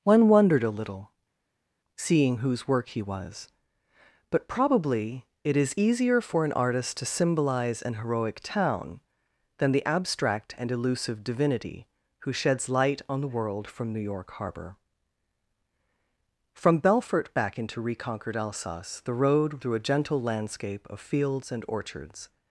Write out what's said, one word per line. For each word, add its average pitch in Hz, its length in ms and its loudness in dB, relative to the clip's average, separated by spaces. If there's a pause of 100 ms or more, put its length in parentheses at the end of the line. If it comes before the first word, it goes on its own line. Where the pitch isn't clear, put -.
One 220 260 8
wondered 196 340 8
a 110 80 0
little, 101 400 -8 (880)
seeing 135 400 4
whose 123 300 -2
work 131 200 2
he 110 140 -6
was; 95 480 -10 (800)
but - 180 0
probably 135 760 0 (180)
it 147 100 0
is 143 200 2
easier 240 460 2
for 165 240 0
an 151 80 -2
artist 123 460 0
to 127 80 -6
symbolize 139 760 0
an 120 120 -4
heroic 113 460 -2
town 127 600 -2 (580)
than 139 140 2
the 135 120 2
abstract 143 720 -2
and 123 140 -4
elusive 120 540 -2
divinity 123 640 -2 (320)
who 135 120 -6
sheds 135 360 0
light 131 400 0
on 139 120 -2
the 139 140 -6
world 107 320 -2
from 113 260 -6
New 110 80 -4
York 101 320 -6
harbour. 92 440 -10 (1800)
From 170 260 4
Belfort 190 560 2
back 107 240 -2
into 113 220 -8
reconquered 113 560 -6
Alsace 101 680 -8
the 123 100 -4
road 147 500 2
through 123 180 -2
a 110 140 -2
gentle 147 320 0
landscape 107 680 -6
of 101 120 -12
fields 139 500 -2
and 117 160 -6
orchards. - 640 -8 (220)